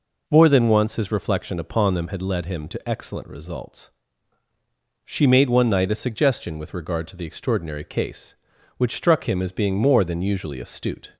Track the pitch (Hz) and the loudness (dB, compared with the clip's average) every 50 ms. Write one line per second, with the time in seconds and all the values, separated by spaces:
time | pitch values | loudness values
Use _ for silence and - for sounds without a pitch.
0 | _ _ _ _ _ _ 147 156 165 156 139 127 117 117 110 107 107 110 - - | _ _ _ _ _ _ 6 6 8 8 6 6 6 6 4 4 4 2 -2 -4
1 | 104 - 110 98 - - 101 90 - - 95 85 82 _ - 113 104 98 92 87 | -2 -2 -2 -4 0 0 -2 -2 -2 -4 -6 -6 -6 _ 0 2 2 2 2 0
2 | 85 85 101 87 92 95 95 87 80 85 92 78 76 78 - - _ - 117 - | -2 -4 -4 -4 -4 -2 -2 -4 -2 -4 -6 -6 -6 -8 -10 -8 _ -6 -6 -6
3 | - - 104 80 - - 80 73 78 87 85 65 50 - _ - - _ _ _ | -6 -8 -8 -8 -10 -10 -14 -12 -10 -8 -8 -8 -10 -12 _ -20 -20 _ _ _
4 | _ _ _ _ _ _ _ _ _ _ _ _ _ _ _ _ _ _ _ _ | _ _ _ _ _ _ _ _ _ _ _ _ _ _ _ _ _ _ _ _
5 | _ - - - 147 131 127 127 139 127 120 123 123 117 104 92 95 92 107 - | _ -12 0 2 4 6 6 6 4 4 4 4 4 4 4 2 2 0 0 -2
6 | - 123 107 - 147 139 123 - - 90 80 76 78 - - 90 78 - 87 80 | -4 -6 -2 2 2 2 2 0 -6 -8 -6 -6 -8 -8 -8 -8 -4 -4 -4 -4
7 | 80 - - 87 87 80 - - - - 117 98 82 78 76 73 73 _ - 120 | -4 -6 -8 -10 -10 -10 -10 -8 -4 -2 -2 -2 -2 -6 -8 -8 -10 _ -4 -4
8 | 95 65 - - - - - _ _ _ _ _ _ _ _ _ 127 117 - - | -4 -4 -6 -12 -16 -16 -18 _ _ _ _ _ _ _ _ _ -2 -2 -2 -2
9 | - 170 160 - - - 98 90 92 90 - - 104 98 98 98 117 139 139 113 | 2 2 2 2 0 -4 -2 -2 -2 -4 -2 -2 0 0 0 0 2 2 4 2
10 | 92 85 85 85 92 101 101 92 - 78 69 64 60 - - - - 110 71 - | 2 0 -2 -4 -2 -2 -2 -2 -4 -8 -8 -8 -10 -10 -10 -6 -6 -6 -6 -6
11 | - - _ | -12 -20 _